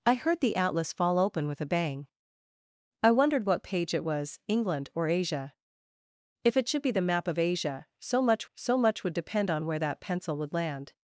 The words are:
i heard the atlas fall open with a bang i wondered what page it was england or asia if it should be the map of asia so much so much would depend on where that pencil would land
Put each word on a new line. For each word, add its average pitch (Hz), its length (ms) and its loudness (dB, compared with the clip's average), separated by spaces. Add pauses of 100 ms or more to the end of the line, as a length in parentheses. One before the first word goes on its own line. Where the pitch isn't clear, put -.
i 247 100 6
heard 330 260 0
the 240 140 2
atlas 185 380 0
fall 180 260 2
open 180 280 0
with 147 140 -6
a - 40 -2
bang 143 420 -4 (960)
i 226 80 8
wondered 269 340 4
what 190 180 0
page 175 300 -2
it 160 100 -2
was 147 440 -4
england 202 480 0
or 165 120 0
asia 160 460 -2 (880)
if 233 140 6
it 254 100 2
should 294 140 0
be 269 100 0
the 190 100 0
map 175 260 0
of 165 100 -2
asia 165 480 -2 (140)
so - 220 0
much 233 340 2
so 247 220 0
much 226 260 2
would 170 100 -2
depend 190 380 -2
on 156 160 -2
where 156 120 -2
that 151 220 -4
pencil 175 380 -4
would 147 140 -4
land 151 400 -4 (240)